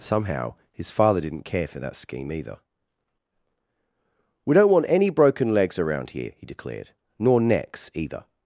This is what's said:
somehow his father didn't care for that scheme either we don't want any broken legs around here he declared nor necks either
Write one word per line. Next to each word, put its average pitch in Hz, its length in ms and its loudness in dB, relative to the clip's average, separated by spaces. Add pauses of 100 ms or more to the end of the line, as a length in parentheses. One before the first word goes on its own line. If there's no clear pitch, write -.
somehow 85 540 -6 (160)
his - 180 -12
father 107 320 2
didn't 76 220 -10
care 85 240 -6
for - 120 -14
that 65 160 -10
scheme 67 360 -10
either 67 260 -10 (1900)
we 143 100 2
don't 202 160 6
want 170 180 4
any 190 220 4
broken 139 420 2
legs 98 240 2
around 76 320 -2
here 60 280 -10
he - 80 -20
declared - 440 -14 (300)
nor 120 200 4
necks 113 540 -2
either 78 320 -8 (200)